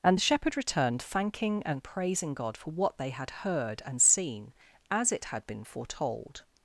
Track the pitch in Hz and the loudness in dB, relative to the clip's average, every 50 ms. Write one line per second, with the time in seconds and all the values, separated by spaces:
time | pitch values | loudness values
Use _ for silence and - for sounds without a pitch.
0 | - 180 190 196 - - - - - 320 - 285 254 - - 160 131 123 120 123 | 8 6 6 6 6 4 4 4 2 0 0 0 -4 0 2 2 2 4 2 0
1 | - - - 190 196 214 - - 226 214 214 208 - - 147 135 - - - 190 | -4 -2 -2 -2 -2 -2 -2 -2 0 0 0 0 0 -2 -2 -2 -4 -8 -6 -2
2 | 185 185 185 - 180 151 139 - 123 110 110 - - - 160 175 196 - - - | -2 0 0 0 -2 -4 -4 -4 -4 -4 -6 -6 -8 -8 -2 0 0 0 0 -2
3 | 135 135 123 127 131 - - - - 202 180 151 120 110 110 - - - 120 123 | -6 -6 -4 -6 -8 -8 -10 -6 -2 0 0 0 0 -2 -4 -8 -8 -8 2 6
4 | - - - 196 185 147 113 104 104 113 - _ - - _ _ _ _ 196 214 | 6 8 8 6 4 -4 -6 -8 -12 -14 -18 _ -20 -20 _ _ _ _ 0 0
5 | 240 - - - - - - 110 - - 107 107 110 - - 123 120 - - - | 2 2 0 0 -4 -6 -6 -6 -6 -6 -10 -10 -10 -10 -8 -10 -8 -8 -4 -2
6 | 151 123 113 113 - 131 - - - _ _ _ | -2 -2 -2 -4 -8 -12 -14 -16 -18 _ _ _